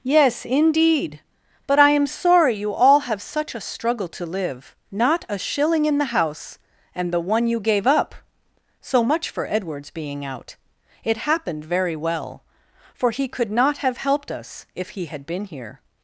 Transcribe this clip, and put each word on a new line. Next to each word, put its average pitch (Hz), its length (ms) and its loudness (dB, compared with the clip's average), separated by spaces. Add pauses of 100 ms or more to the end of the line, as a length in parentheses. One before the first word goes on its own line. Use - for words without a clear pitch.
"Yes, 277 420 4
indeed: 302 760 2 (460)
but 277 100 4
I 285 140 8
am 285 160 4
sorry 330 480 4
you 208 180 -4
all 269 280 6
have 233 200 -4
such - 320 -6
a 220 80 -8
struggle 233 460 -4
to 175 180 -8
live. 165 480 -4 (180)
Not 247 380 0
a 202 80 -4
shilling 302 480 0
in 294 140 2
the 285 60 0
house 175 520 -4 (380)
and 175 180 -2
the 175 60 2
one 214 280 0
you 233 120 0
gave 208 260 0
up!" 285 300 2 (680)
"So 240 220 2
much 254 260 0
for 170 160 -4
Edward's 160 460 -4
being 143 340 -6
out. 135 300 -10 (480)
It 220 140 0
happened 220 480 -4
very 175 300 0
well; 151 480 -6 (520)
for 240 160 2
he 269 160 -2
could 233 240 -4
not 254 260 2
have 254 200 -2
helped 277 340 -2
us, - 340 -10 (100)
if 180 160 -6
he 185 140 -6
had 147 220 -10
been 185 180 -4
here. 127 380 -10 (220)